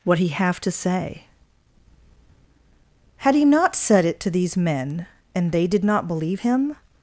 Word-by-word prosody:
What 180 -1 +2
he 180 -1 +1
have 180 +3 -1
to 190 - -2
say? 185 +1 -4 1.9
Had 275 0 +2
he 295 0 +4
not 330 +6 +4
said 205 -5 +4
it 170 - -2
to 200 - -2
these 180 0 -2
men 160 -1 -2 0.3
and 175 -2 -1
they 170 +1 +1
did 205 +1 0
not 210 -2 +1
believe 170 +3 -4
him? 260 +6 0
185 Hz, 160 wpm, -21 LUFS, 170-215 Hz, 1.9 s, he